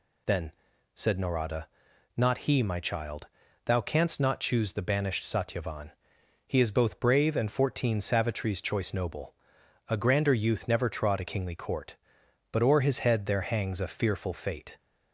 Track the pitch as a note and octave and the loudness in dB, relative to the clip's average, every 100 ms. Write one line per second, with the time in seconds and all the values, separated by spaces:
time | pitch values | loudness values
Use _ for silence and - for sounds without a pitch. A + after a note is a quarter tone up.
0 | _ _ - F#2+ D#2+ _ _ _ _ - | _ _ -2 -2 -2 _ _ _ _ -2
1 | - F#2 F#2 E2 D#2+ D#2 - _ _ _ | -2 0 -2 -2 -4 -6 -8 _ _ _
2 | _ - B2 B2 - C#3+ G#2+ F2 - D#2+ | _ 0 0 0 0 2 2 -2 -4 -4
3 | D2+ D2+ - _ _ _ - A#2+ - D#3 | -6 -10 -12 _ _ _ 0 0 2 0
4 | E3 - C3+ - - A#2+ G#2+ - F#2 G2+ | 2 2 0 0 0 0 0 -2 -2 -2
5 | G2 - - G#2+ F2+ F2+ D#2+ D2+ D2+ _ | 0 -2 -2 -2 -4 -6 -6 -8 -12 _
6 | _ _ _ _ _ C3 A#2 A2+ A#2 - | _ _ _ _ _ 2 4 2 0 2
7 | A#2+ C3+ D3+ C#3+ G#2+ - C3+ - B2 G#2+ | 2 4 2 0 -2 0 0 0 0 2
8 | - A2+ A#2 - A2+ F#2+ - G#2 F#2 F#2+ | 2 2 2 -2 -2 -2 -2 -2 -2 -2
9 | F2 D2+ C2+ _ _ _ _ _ - A2 | -4 -4 -12 _ _ _ _ _ -4 0
10 | A2+ C#3 D3 A#2+ A2 A2 - A#2 B2 - | 4 4 4 2 2 0 2 2 2 0
11 | G#2+ G2 F#2 G2+ F2+ E2 - E2 - - | 0 0 -2 -4 -4 -6 -4 -6 -6 -20
12 | _ _ _ _ _ A2+ A#2+ D3 C3+ B2+ | _ _ _ _ _ 0 4 4 4 2
13 | B2 A2+ G2+ G2+ - A2 F#2+ F#2 F2+ - | 2 2 0 -2 0 -2 -2 -2 -4 0
14 | A2 G2 F#2+ E2+ - D#2 - - _ _ | 0 0 -4 -6 -6 -6 -12 -18 _ _
15 | _ | _